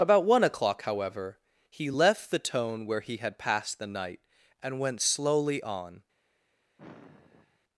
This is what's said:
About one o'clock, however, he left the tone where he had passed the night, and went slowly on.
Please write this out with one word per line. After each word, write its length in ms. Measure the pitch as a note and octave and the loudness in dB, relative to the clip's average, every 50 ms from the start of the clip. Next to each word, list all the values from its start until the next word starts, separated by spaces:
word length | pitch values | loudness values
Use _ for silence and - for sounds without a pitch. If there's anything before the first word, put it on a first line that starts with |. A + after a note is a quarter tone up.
About 240 | F3 F3 G#3 G3+ E3+ | 6 6 6 6 8
one 180 | G#3 A#3+ B3+ G3+ | 6 6 6 6
o'clock, 380 | D3+ - - - G2+ G2+ - | 4 2 2 0 0 0 0
however, 560 | - G#2+ G#2+ G2+ G2 F#2+ F#2 G#2+ F#2+ F#2+ G2+ _ _ _ _ _ _ _ | -4 -4 -2 -2 -2 -4 -4 -6 -10 -10 -12 _ _ _ _ _ _ _
he 220 | - - D3+ C#3 | -10 -8 -6 -4
left 420 | C3 C#3 D#3+ G3 A3 - - - | 2 4 6 4 4 2 -4 -4
the 80 | - D#3+ | -4 -4
tone 480 | - - - B2+ A#2 A2+ A2+ A2+ A2 | -4 -2 -4 -2 -2 -2 -6 -8 -4
where 140 | G#2+ A2 G#2+ | -4 -4 -4
he 160 | - - A#2+ | -4 -6 -8
had 200 | G#2+ A#2 G#2+ G2+ | -6 -6 -8 -8
passed 440 | - - A#2+ G#2+ G#2+ - - - _ | -4 -2 0 0 0 -2 -6 -10 _
the 60 | G#2+ | -10
night, 340 | G#2 G2+ G2 F#2 F2+ F2+ - _ _ _ _ _ _ _ _ | -8 -6 -6 -8 -8 -10 -14 _ _ _ _ _ _ _ _
and 160 | - C3 C3 C3 | -8 -8 -4 -4
went 220 | C3+ C3+ B2 G#2+ | -4 -4 -2 -2
slowly 600 | - - - - C#3+ D3 D3+ D3+ D3 D3 C#3+ C#3+ | -2 -2 -2 0 0 2 2 2 2 0 -2 -4
on. 400 | - A2 G2+ F#2 F2 F2 F2 G2 _ _ _ _ _ _ _ _ _ _ _ _ _ _ _ _ - - - - - - - - _ _ _ _ _ _ _ _ _ _ _ | -4 -6 -8 -8 -8 -12 -16 -20 _ _ _ _ _ _ _ _ _ _ _ _ _ _ _ _ -20 -20 -20 -20 -20 -20 -20 -20 _ _ _ _ _ _ _ _ _ _ _